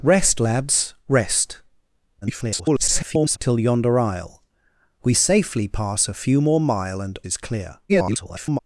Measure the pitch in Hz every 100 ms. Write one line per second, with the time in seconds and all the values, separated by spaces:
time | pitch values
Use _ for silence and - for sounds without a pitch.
0 | 127 190 - - 113 120 139 - - -
1 | - 135 98 - - - _ _ _ _
2 | _ _ 101 - 117 - - 139 - -
3 | - 160 151 - - 120 117 120 120 123
4 | 113 90 85 - _ _ _ _ _ _
5 | 127 120 - 208 - 117 101 - 104 101
6 | - - - 135 147 160 151 104 92 95
7 | 98 95 92 - - 113 85 - - 196
8 | 92 107 90 - - 139